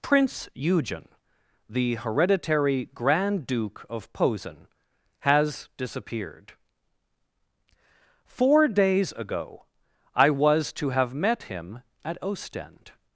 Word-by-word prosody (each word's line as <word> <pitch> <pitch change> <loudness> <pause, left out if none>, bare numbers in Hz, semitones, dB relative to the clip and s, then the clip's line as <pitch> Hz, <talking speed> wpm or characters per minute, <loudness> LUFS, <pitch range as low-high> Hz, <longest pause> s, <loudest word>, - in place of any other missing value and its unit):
Prince 275 -2 +2
Eugen, 165 +5 -1 0.6
the 120 +1 0
hereditary 145 - +1
Grand 165 +6 0
Duke 115 -5 -4
of 115 -3 -9
Posen, - - -2 0.5
has 150 +1 +2
disappeared. 115 -4 -8 1.7
Four 295 +5 +5
days 195 - +3
ago - - -7 0.5
I 140 - +7
was 150 +1 +3
to 145 - -3
have 130 -1 +1
met 205 - 0
him 95 +5 -10 0.2
at 165 +3 -5
Ostend. 195 0 -8
150 Hz, 95 wpm, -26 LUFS, 125-190 Hz, 1.7 s, I